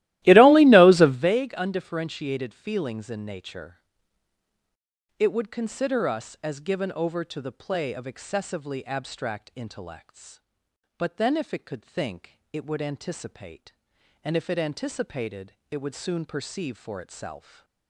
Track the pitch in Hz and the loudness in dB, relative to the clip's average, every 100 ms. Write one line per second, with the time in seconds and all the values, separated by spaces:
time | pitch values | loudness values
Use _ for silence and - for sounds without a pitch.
0 | _ _ - 185 269 302 285 208 180 175 | _ _ 8 10 12 10 10 12 10 10
1 | 156 127 165 233 269 - 190 185 - 165 | 6 4 0 0 -4 -8 -6 -6 -8 -8
2 | 160 - 143 135 127 - - 214 139 110 | -8 -8 -6 -6 -8 -12 -8 -6 -6 -8
3 | 107 107 104 98 - 92 80 87 _ _ | -10 -10 -10 -12 -14 -14 -16 _ _ _
4 | _ _ _ _ _ _ _ _ _ _ | _ _ _ _ _ _ _ _ _ _
5 | _ _ 208 208 220 - 226 - 262 254 | _ _ -2 -2 -8 -8 -10 -6 -4 -2
6 | 165 113 - - 156 139 156 190 190 160 | -2 -4 -10 -12 -10 -10 -6 -6 -6 -4
7 | 165 170 165 151 135 - - 185 139 117 | -6 -6 -10 -10 -12 -14 -8 -6 -6 -8
8 | 127 - - 202 - 170 143 135 120 135 | -12 -16 -8 -8 -6 -10 -8 -10 -8 -10
9 | 131 - 123 104 - - 113 - 85 82 | -10 -10 -8 -8 -12 -14 -14 -12 -14 -16
10 | _ - - - _ _ _ _ _ _ | _ -20 -20 -20 _ _ _ _ _ _
11 | 170 - 226 320 285 175 - 123 _ - | -8 -2 -2 -2 -4 -10 -10 -14 _ -6
12 | 135 87 - _ _ 156 139 151 147 143 | -6 -8 -18 _ _ -12 -8 -6 -6 -8
13 | - - 110 - 92 80 - _ _ _ | -10 -12 -14 -16 -20 -20 -20 _ _ _
14 | _ _ 151 160 - 170 156 147 277 - | _ _ -6 -4 -4 -4 -4 -6 -10 -8
15 | 226 139 110 101 95 _ _ 147 139 - | -8 -8 -8 -10 -16 _ _ -8 -8 -10
16 | - 170 156 147 - - 156 107 - 98 | -8 -8 -6 -10 -10 -10 -10 -10 -12 -12
17 | 85 - 90 76 - - _ _ | -12 -14 -14 -14 -20 -20 _ _